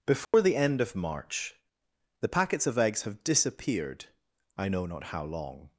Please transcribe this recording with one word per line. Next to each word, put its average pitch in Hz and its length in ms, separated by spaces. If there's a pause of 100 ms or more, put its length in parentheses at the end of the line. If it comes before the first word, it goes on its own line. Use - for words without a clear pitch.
Before 143 340
the 185 140
end 143 260
of - 140
March, 80 640 (640)
the - 80
packets 180 360
of 127 100
eggs 110 280
have 104 200
disappeared, 107 800 (500)
I 98 140
know 92 160
not 85 260
how 78 140
long. 76 420 (100)